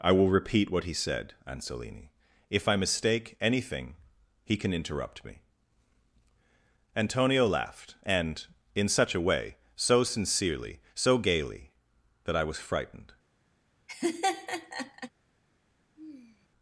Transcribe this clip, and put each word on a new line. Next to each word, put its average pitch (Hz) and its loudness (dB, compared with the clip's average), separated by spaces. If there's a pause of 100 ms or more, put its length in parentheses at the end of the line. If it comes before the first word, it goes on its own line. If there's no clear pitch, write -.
I 87 6
will 95 8
repeat 98 4
what 87 0
he 85 -6
said, 62 -4 (120)
Ansolini. 62 -10 (400)
If - 0
I 107 4
mistake 113 0
anything, 104 -2 (500)
he 107 0
can 95 -2
interrupt 76 -6
me." 53 -16 (1500)
Antonio 127 2
laughed, 76 -2
and 82 -2 (260)
in 101 2
such - 2
a 90 0
way, 76 0 (180)
so 123 4
sincerely, 82 -2 (160)
so 127 2
gaily, 76 -2 (520)
that 85 -2
I 80 2
was 78 -4
frightened. - -6 (3500)